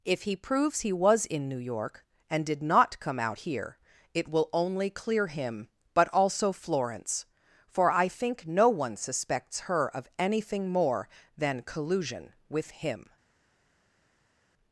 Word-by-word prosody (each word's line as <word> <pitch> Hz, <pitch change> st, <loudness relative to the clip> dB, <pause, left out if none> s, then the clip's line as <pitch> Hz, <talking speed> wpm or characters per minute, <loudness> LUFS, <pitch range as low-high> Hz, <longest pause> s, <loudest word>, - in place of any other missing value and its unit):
If 185 Hz, -1 st, +1 dB
he 200 Hz, -2 st, -1 dB
proves 275 Hz, -, 0 dB
he 220 Hz, -, -1 dB
was 205 Hz, +4 st, +6 dB
in 145 Hz, -4 st, -4 dB
New 135 Hz, -1 st, -5 dB
York, 120 Hz, -3 st, -6 dB, 0.2 s
and 155 Hz, 0 st, 0 dB
did 150 Hz, -1 st, -3 dB
not 220 Hz, +11 st, +6 dB
come 140 Hz, -6 st, -4 dB
out 110 Hz, -2 st, -2 dB
here, -, -, -6 dB, 0.4 s
it 170 Hz, -2 st, -1 dB
will 160 Hz, 0 st, +2 dB
only 190 Hz, +4 st, 0 dB
clear 215 Hz, 0 st, 0 dB
him, 125 Hz, -, -7 dB, 0.3 s
but 170 Hz, 0 st, +7 dB
also 195 Hz, +2 st, +4 dB
Florence. 125 Hz, -, -2 dB, 0.4 s
For 180 Hz, -2 st, +4 dB
I 180 Hz, +1 st, +4 dB
think 240 Hz, -2 st, -5 dB
no 200 Hz, +9 st, +7 dB
one 125 Hz, -, -1 dB
suspects 100 Hz, -, -3 dB
her -, -, +1 dB
of -, -, -8 dB
anything 200 Hz, 0 st, 0 dB
more 180 Hz, -1 st, +1 dB, 0.3 s
than 140 Hz, -5 st, -1 dB
collusion 160 Hz, -2 st, -4 dB, 0.2 s
with 155 Hz, +1 st, -4 dB
him." -, -, -7 dB
170 Hz, 145 wpm, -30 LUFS, 145-195 Hz, 0.4 s, but